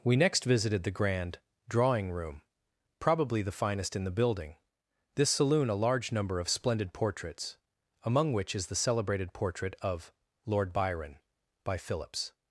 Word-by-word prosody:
We 120 0 +5
next 175 +4 +5
visited 115 -6 +3
the 100 - -1
grand 95 -3 -1 0.3
Drawing 120 -5 +3
room, 80 -4 -7 0.6
probably 155 -9 +3
the 100 0 -4
finest 100 -4 -2
in 100 - -2
the 95 - -3
building. 90 -8 0 0.6
This 145 0 +5
saloon 145 -2 +4
a 105 - +1
large 115 +3 +1
number 100 -5 -1
of 90 0 -3
splendid 110 -7 +1
portraits, - - -4 0.5
among 140 +6 +3
which 95 -3 -1
is 100 -4 -3
the 100 - -7
celebrated 100 -4 +1
portrait 95 0 -4
of 90 -4 -4 0.3
Lord 100 -4 0
Byron, 85 -7 -2 0.4
by - - -2
Phillips. - - -5
100 Hz, 155 wpm, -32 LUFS, 95-120 Hz, 0.6 s, We